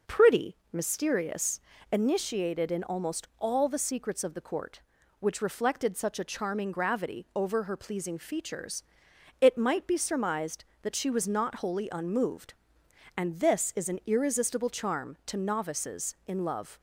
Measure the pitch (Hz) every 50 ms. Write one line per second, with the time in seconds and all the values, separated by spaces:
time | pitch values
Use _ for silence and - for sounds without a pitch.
0 | _ - - - 440 466 262 170 - - - _ _ _ - 170 175 - - -
1 | 294 311 277 190 165 160 - - - - - - _ - - - - _ - 208
2 | 214 254 339 392 - - 240 202 180 170 170 165 165 165 175 175 185 - 180 185
3 | 180 160 170 - - _ _ _ - 226 233 262 285 277 262 277 - - 262 233
4 | - 220 190 - - 170 156 175 _ - 170 156 - - - - _ _ _ _
5 | _ _ _ _ 196 208 185 - 220 180 - - 233 247 277 - - 220 185 -
6 | - 208 - - 180 - - - 214 196 202 214 202 196 175 180 180 190 233 220
7 | 175 - - 117 - _ _ - 196 190 214 226 208 180 196 - - - 214 196
8 | 175 180 165 165 - - 302 320 - - - - - - - - - _ _ _
9 | _ _ _ - - - _ _ 262 262 - 240 226 240 311 381 - - 359 330
10 | - - 330 269 220 180 156 156 160 160 - - - _ _ _ - 214 - -
11 | - 277 240 233 180 196 208 208 226 - - - - 185 175 196 214 - - 170
12 | 165 175 196 247 254 160 85 82 - - - _ _ _ _ _ _ _ _ -
13 | - - _ - 180 175 165 170 285 330 339 - - - - 202 170 - 180 190
14 | _ 220 214 233 277 285 240 240 233 - - 240 240 240 - - - 202 170 143
15 | 127 123 151 _ _ - - 202 190 202 208 220 208 170 151 - - 127 98 87
16 | - - - _ _ - 185 190 180 165 139 107 101 - - -